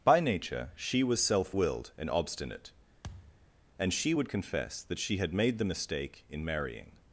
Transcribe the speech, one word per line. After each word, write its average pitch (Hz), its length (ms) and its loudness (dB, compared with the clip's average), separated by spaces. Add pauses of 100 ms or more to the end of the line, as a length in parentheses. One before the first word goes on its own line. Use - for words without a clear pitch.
By 151 160 8
nature 90 560 0
she - 280 0
was 120 200 2
self 98 300 2
willed 82 460 0
and 80 120 -4
obstinate, 71 600 -4 (1080)
and 95 160 0
she 156 200 0
would 151 180 0
confess 76 560 -4
that - 160 -8
she - 180 -2
had 90 160 0
made 113 240 2
the 110 80 0
mistake 76 640 -4
in 76 140 -6
marrying. 71 540 -6 (160)